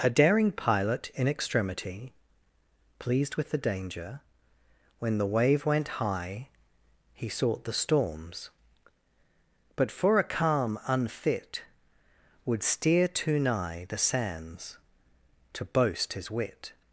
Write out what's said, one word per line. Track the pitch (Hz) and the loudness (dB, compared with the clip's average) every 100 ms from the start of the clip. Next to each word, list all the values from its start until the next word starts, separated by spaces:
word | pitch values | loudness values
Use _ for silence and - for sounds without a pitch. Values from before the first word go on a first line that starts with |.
A | 127 | 4
daring | 120 151 220 214 | 6 6 6 2
pilot | - - 101 101 127 - | 0 2 2 2 -2 -4
in | - 131 | -2 -2
extremity, | 151 - 120 98 90 92 95 127 _ _ _ _ _ _ _ _ _ | 0 0 0 0 -4 -8 -12 -14 _ _ _ _ _ _ _ _ _
Pleased | 123 127 143 | 0 0 0
with | - 147 | -2 -2
the | 151 | -2
danger, | 127 95 92 87 85 139 _ _ _ _ _ _ _ _ | 0 -2 -4 -6 -8 -10 _ _ _ _ _ _ _ _
when | 117 107 | -2 0
the | 101 | 2
wave | 110 127 143 | 4 4 4
went | 151 151 147 - | 2 0 -2 -4
high | 110 95 90 104 135 _ _ _ _ _ _ | -2 -2 -4 -10 -12 _ _ _ _ _ _
He | - 113 | -10 -8
sought | - 123 113 | -2 -2 -2
the | - | -4
storms: | - - 151 98 78 82 - - _ _ _ _ _ _ _ _ _ _ _ _ | -6 2 2 2 -4 -12 -14 -16 _ _ _ _ _ _ _ _ _ _ _ _
but | - 131 | -2 -2
for | - 190 214 | 2 4 4
a | |
calm | - - 165 147 120 107 - | 2 0 0 2 0 -4 -2
unfit, | 131 117 - 160 120 - - - _ _ _ _ _ _ _ | 0 -2 -2 -2 -2 -6 -16 -16 _ _ _ _ _ _ _
Would | - 113 | -4 -2
steer | - - 160 170 180 | -2 0 2 4 2
too | - - 151 | 0 0 2
nigh | 135 107 87 85 90 | 2 0 -2 -6 -8
the | 101 | -2
sands | - 131 107 82 82 85 - - _ _ _ _ _ _ _ | 0 0 -2 -4 -10 -12 -16 -18 _ _ _ _ _ _ _
to | - | -10
boast | 95 131 117 85 - | -2 2 2 0 -6
his | 98 - | -6 -6
wit. | 113 110 - - - _ | -4 -6 -8 -18 -18 _